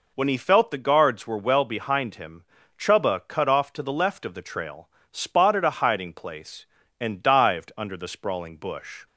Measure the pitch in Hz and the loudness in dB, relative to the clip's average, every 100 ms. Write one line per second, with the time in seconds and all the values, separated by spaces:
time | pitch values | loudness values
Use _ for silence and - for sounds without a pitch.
0 | _ - 135 131 - 196 226 139 131 151 | _ -4 -2 0 4 4 4 -4 2 4
1 | 147 110 - 110 104 135 127 104 - 139 | 4 2 -6 -4 2 2 0 -6 -2 -2
2 | 120 - 80 85 _ _ _ _ - 208 | -2 -10 -16 -16 _ _ _ _ 2 4
3 | 131 95 - - 139 139 139 - 131 143 | 4 -2 -4 -2 2 0 0 -8 -6 -2
4 | 185 - 107 90 - - 78 73 _ _ | -4 -4 -12 -12 -10 -10 -10 -12 _ _
5 | _ - - 175 190 202 165 - 127 104 | _ -12 -2 4 4 4 -2 0 0 0
6 | 90 - 90 78 76 - _ _ _ _ | -4 -10 -12 -12 -16 -20 _ _ _ _
7 | 117 95 131 135 117 87 - - 104 92 | -6 -2 2 4 4 2 -8 -10 -10 -8
8 | 87 - 101 92 82 80 95 73 - - | -10 -8 -6 -6 -8 -10 -10 -10 -12 -20
9 | - | -20